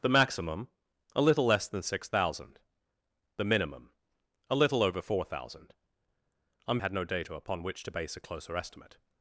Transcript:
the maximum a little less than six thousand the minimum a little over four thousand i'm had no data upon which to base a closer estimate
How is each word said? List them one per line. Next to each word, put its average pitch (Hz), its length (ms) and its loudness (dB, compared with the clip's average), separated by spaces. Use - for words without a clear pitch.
the - 80 0
maximum 110 580 2
a 139 60 2
little 147 240 4
less 107 220 4
than 98 160 -6
six - 260 -6
thousand 85 500 -2
the 107 60 -2
minimum 82 480 0
a 131 60 2
little 139 280 4
over 92 180 2
four 95 240 -2
thousand - 480 -12
i'm 120 120 0
had 98 140 -4
no 95 120 -2
data 85 300 -4
upon 85 300 -6
which 92 200 -8
to - 80 -8
base 82 240 -6
a - 40 -12
closer 85 360 -10
estimate - 420 -10